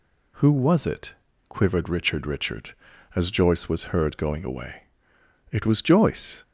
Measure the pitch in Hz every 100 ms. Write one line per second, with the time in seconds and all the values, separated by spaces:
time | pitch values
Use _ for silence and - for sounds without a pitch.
0 | _ _ _ - 143 143 131 170 - -
1 | - - _ _ _ - 98 90 82 85
2 | - 76 69 71 - 55 - - - -
3 | _ - 87 - 87 82 - 82 - 90
4 | 78 - 76 76 87 62 62 - _ _
5 | _ _ _ _ _ 107 110 110 - 180
6 | 196 - - - _